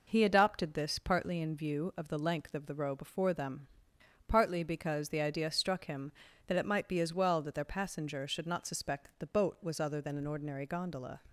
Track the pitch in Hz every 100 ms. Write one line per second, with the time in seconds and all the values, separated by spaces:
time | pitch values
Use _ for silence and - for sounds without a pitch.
0 | - 220 208 196 202 - 165 151 147 -
1 | - - - 175 156 151 151 147 170 -
2 | 151 151 160 165 - 151 143 147 143 139
3 | - - 190 151 139 131 135 - - _
4 | - _ - 220 214 175 165 165 170 151
5 | 147 156 151 156 156 - - 185 - 139
6 | 139 - - - - 180 190 208 - 180
7 | 165 170 185 165 147 147 147 190 196 -
8 | 151 139 147 - 165 175 - 170 - 143
9 | - _ 156 214 190 - 175 151 151 147
10 | 147 143 147 151 147 139 139 175 180 143
11 | 123 131 -